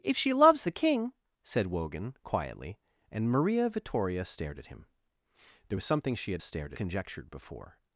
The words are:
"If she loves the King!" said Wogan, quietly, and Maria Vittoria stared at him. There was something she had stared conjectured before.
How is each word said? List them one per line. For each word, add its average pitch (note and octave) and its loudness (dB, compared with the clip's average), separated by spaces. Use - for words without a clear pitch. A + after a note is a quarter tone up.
"If C4+ 0
she C4 2
loves D4+ 8
the - 0
King!" B3+ 2
said G2+ 0
Wogan, E2+ -4
quietly, C#2 -4
and A2 0
Maria G#3+ 2
Vittoria F#2+ -2
stared D2 -8
at - -18
him. - -16
There G2+ -2
was F#2+ -2
something C#3+ 0
she - -6
had F2 -4
stared D2 -8
conjectured F2+ -6
before. A#1 -16